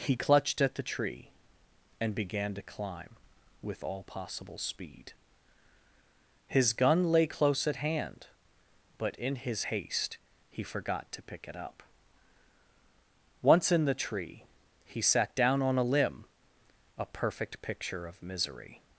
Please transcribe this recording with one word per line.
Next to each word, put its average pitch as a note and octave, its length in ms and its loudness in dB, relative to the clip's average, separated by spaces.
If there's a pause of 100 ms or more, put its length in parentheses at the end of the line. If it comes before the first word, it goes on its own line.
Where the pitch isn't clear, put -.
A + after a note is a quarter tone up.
He C3 120 2
clutched - 460 4
at C3+ 140 4
the C3+ 80 -4
tree - 460 -6 (680)
and A2 160 0
began G#2 400 -2
to G2 80 -8
climb F2+ 540 -8 (440)
with G#2 220 -6
all F#2 240 -6
possible F#2 500 -10
speed. C#2+ 540 -10 (1400)
His C3 260 4
gun E3 380 4
lay E3 160 6
close D3 400 2
at C#3+ 80 0
hand, C#3+ 500 -4 (720)
but G#2+ 200 -2
in C3+ 180 -2
his A#2+ 300 -4
haste - 540 -4 (320)
he - 140 -6
forgot G2 480 -4
to - 100 -12
pick - 280 -12
it D2+ 60 -10
up. - 280 -10 (1600)
Once E3 320 6
in D#3+ 100 4
the C#3 100 2
tree F#2 520 -6 (420)
he - 140 -6
sat A2 340 2
down C3 260 4
on C3 160 2
a B2+ 60 4
limb, A#2+ 400 2 (720)
a G#2 80 -2
perfect - 560 -4
picture - 440 -6
of E2+ 180 -12
misery. F2 560 -6 (200)